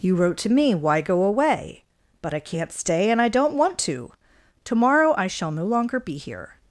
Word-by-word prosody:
You 185 -1 +1
wrote 175 -1 +1
to 225 - -3
me, 265 +1 +4
'Why 155 -3 +1
go 180 +3 0
away?' 240 +10 0 0.4
But 165 -2 -6
I 150 - -3
can't 165 +1 -8
stay 185 +6 0
and 230 0 +3
I 235 - +3
don't 275 +6 +1
want 320 +5 +1
to. - - -4 0.5
Tomorrow 270 +6 +4
I 185 - -1
shall 165 -3 -5
no 155 +2 -6
longer 235 +4 -1
be 165 - -10
here." 145 - -14
200 Hz, 205 wpm, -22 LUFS, 165-255 Hz, 0.5 s, me